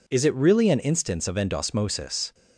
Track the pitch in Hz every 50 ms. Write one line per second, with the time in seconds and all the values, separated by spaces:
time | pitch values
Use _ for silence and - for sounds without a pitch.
0 | _ _ 135 127 135 151 139 131 139 170 208 226 233 208 151 113 - 139 165 -
1 | - - 92 80 - 95 87 104 101 95 85 76 73 - - 104 107 98 - -
2 | 73 65 - - - - _ _ _ _ _